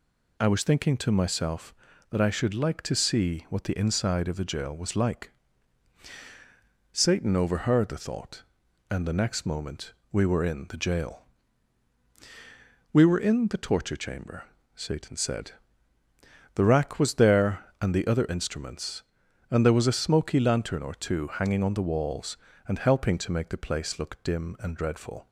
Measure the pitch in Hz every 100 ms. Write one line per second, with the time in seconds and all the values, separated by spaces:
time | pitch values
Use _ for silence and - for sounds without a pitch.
0 | _ _ _ _ 107 101 - 147 - 131
1 | - 101 90 - 82 80 - _ - -
2 | _ 107 107 - 117 107 151 156 - 131
3 | - 120 90 82 - 95 - - 107 -
4 | 98 90 87 90 90 78 69 78 87 98
5 | 117 87 - _ _ _ _ _ _ _
6 | - - - - - _ _ _ _ -
7 | - 190 113 92 87 85 123 123 107 -
8 | - 57 - - _ _ _ _ _ 95
9 | 82 85 113 - - 76 73 71 - _
10 | _ 104 95 87 85 71 - 80 92 87
11 | 69 - _ _ _ _ _ _ _ _
12 | _ _ - - - - - _ _ 151
13 | 165 175 208 233 220 - - 90 - 76
14 | - 65 - - - _ _ - - 127
15 | - - - 60 - - _ _ _ _
16 | _ _ - - - - 101 135 143 -
17 | 147 - 110 101 101 98 - _ 98 92
18 | - 117 - 87 - 76 65 62 - -
19 | _ _ _ _ _ 120 117 117 120 -
20 | - 156 - 139 123 117 113 82 69 80
21 | - 87 73 - 98 98 98 101 87 80
22 | 73 67 - - _ _ - 98 127 131
23 | - 87 - 85 82 - - 78 - -
24 | 78 - - 85 85 - 90 80 80 78
25 | - - -